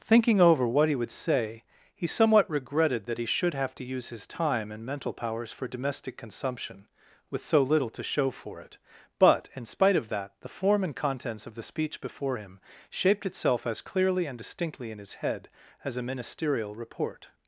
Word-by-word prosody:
Thinking 225 -3 +6
over 165 -8 +7
what 145 +6 +4
he 150 - +2
would 120 -2 -3
say, 115 0 0 0.3
he 170 - -3
somewhat 220 0 +6
regretted 145 -2 0
that 120 -1 -4
he 120 - -3
should 175 +8 +2
have 135 -1 -3
to - - -9
use 130 -1 -4
his 115 -3 -5
time 120 -11 -2
and 110 +1 -10
mental 140 +3 -5
powers 115 0 -5
for 130 - -6
domestic 130 +1 -4
consumption, 115 -2 -5 0.4
with - - -5
so 150 - +5
little 135 -2 +2
to - - -7
show 135 -2 0
for - - -11
it, - - -17 0.4
but, - - +6
in 125 -3 -8
spite 195 - +4
of 110 - 0
that, 100 -2 -4
the - - -11
form 200 +1 +2
and 160 -7 -4
contents 130 -7 -3
of 120 - -12
the 115 - -9
speech 155 +6 -3
before 135 -2 -4
him 95 -3 -14 0.3
shaped 200 +1 +2
itself 125 -10 +2
as 115 - -1
clearly 185 -1 +1
and 130 -5 -8
distinctly 125 -2 -4
in 105 - -13
his 100 -1 -4
head - - -4 0.3
as 130 -3 -4
a 125 - -3
ministerial 125 -2 -2
report. 115 +1 -7
130 Hz, 195 wpm, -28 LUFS, 115-155 Hz, 0.4 s, over